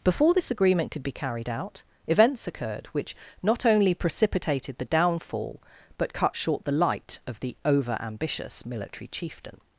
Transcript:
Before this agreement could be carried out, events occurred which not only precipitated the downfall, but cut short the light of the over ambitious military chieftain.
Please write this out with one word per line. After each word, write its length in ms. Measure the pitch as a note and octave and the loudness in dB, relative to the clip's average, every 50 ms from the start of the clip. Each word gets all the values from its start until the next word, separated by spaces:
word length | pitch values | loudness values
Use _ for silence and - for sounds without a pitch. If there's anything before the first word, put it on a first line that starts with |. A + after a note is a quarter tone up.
| _ | _
Before 300 | F#3 F3 - D4 E4 F4 | 0 2 4 4 4 4
this 160 | F#4+ - - | 4 2 0
agreement 420 | A#3 - G3 F#3 F#3 F3 D3 - | 0 2 2 4 4 2 0 -2
could 120 | - C#3+ C3 | -6 -6 -8
be 80 | C#3+ | -8
carried 380 | - - D3+ C3 A#2 A#2 A#2 B2+ | -8 -6 -6 -6 -6 -4 -4 -4
out, 340 | A#2 A#2+ E3 G#3 _ - - _ _ _ _ | -4 -4 -6 -8 _ -18 -20 _ _ _ _
events 400 | - D#3+ F3+ A3 C4 C#4+ - - | 0 6 6 6 6 6 -2 -4
occurred 400 | F#3 - - B2+ A2 G#2+ - - - | -4 -4 -6 -6 -6 -6 -8 -10 -4
which 240 | - D3+ - - - - - - - - - | -4 -4 -4 -4 -12 -14 -18 -20 -16 -2 0
not 220 | G3 A#3+ - - | 0 0 2 4
only 280 | A#3+ G#3+ G#3+ G3+ F#3 F3 | 4 6 6 4 4 2
precipitated 840 | _ - E3 - - - - - F3 - - C#3+ C3+ - - B2+ | _ 2 2 4 4 4 4 2 -2 0 0 -2 -2 -4 -6 -8
the 80 | - - | -8 -4
downfall, 760 | - E3+ D#3+ F3 F3 E3+ E3+ - - - G#2+ G#2+ A2+ A2+ - _ - - - - _ - | 0 2 2 2 2 0 -2 -6 -6 -6 -6 -6 -6 -8 -12 _ -20 -20 -20 -20 _ -4
but 180 | - - - - | -4 -4 -4 0
cut 240 | - F#3 - - | 0 0 0 0
short 300 | - - E3 D3+ - - | 0 -2 -2 -2 -2 -2
the 60 | D3 | -2
light 480 | C#3 D3+ F3 D3 G#2+ G2 - - - - _ | 0 2 2 2 0 -4 -4 -8 -10 -8 _
of 120 | - A#2 - | -12 -8 -6
the 160 | - B2+ - _ _ | -8 -8 -8 _ _
over 320 | D#3 C#3+ C#3+ B2 A#2+ A2+ - | 2 2 2 2 0 -4 -4
ambitious 640 | - A2+ A2 A2 D#3 D#3 - - - - - - - | -4 -8 -6 -6 -4 -4 -4 -6 -6 -2 -2 -2 -2
military 420 | B2 B2 A2 G2 - - - G#2+ | -2 -6 -6 -6 -8 -10 -14 -12
chieftain. 520 | - - - E3+ D#3+ - - - - G2+ - _ _ _ | -10 -8 -8 -8 -8 -10 -12 -16 -18 -18 -18 _ _ _